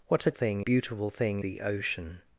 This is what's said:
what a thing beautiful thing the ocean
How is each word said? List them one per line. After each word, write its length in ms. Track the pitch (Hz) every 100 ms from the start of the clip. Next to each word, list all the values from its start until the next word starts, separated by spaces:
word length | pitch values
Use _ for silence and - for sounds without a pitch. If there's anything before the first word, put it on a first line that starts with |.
| _
what 180 | -
a 60 | 156
thing 300 | - 113 101 101
beautiful 440 | 123 - 110 104
thing 300 | - 113 101
the 240 | 98 95
ocean 640 | 104 101 95 - 82 87 _